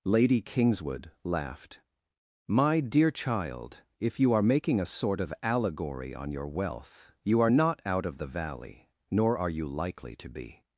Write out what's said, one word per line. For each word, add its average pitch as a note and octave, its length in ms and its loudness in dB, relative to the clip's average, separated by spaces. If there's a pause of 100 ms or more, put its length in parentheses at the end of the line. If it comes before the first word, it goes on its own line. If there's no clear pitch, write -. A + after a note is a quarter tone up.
Lady A#2 380 4
Kingswood F2 720 0 (120)
laughed. D#2 560 -4 (680)
"My C#3+ 320 2
dear D3 320 4
child, D2+ 720 -6 (180)
if A2+ 200 -4
you C3 140 6
are A2 80 4
making A#2+ 400 2
a F2 40 0
sort G2 340 -2
of E2 120 -4 (120)
allegory D#2 720 -2
on C#2+ 160 -6
your C#2+ 160 -6
wealth, D2 640 -8 (120)
you A2+ 160 4
are A#2 120 6
not D#3 360 4
'out F#2 220 -2
of D2 120 -6
the D2+ 80 -6
valley' C2 640 -8 (200)
nor A2+ 260 2
are F2 140 -2
you D#2 160 -4
likely C#2 480 -6
to - 140 -16
be!" B1+ 340 -14 (160)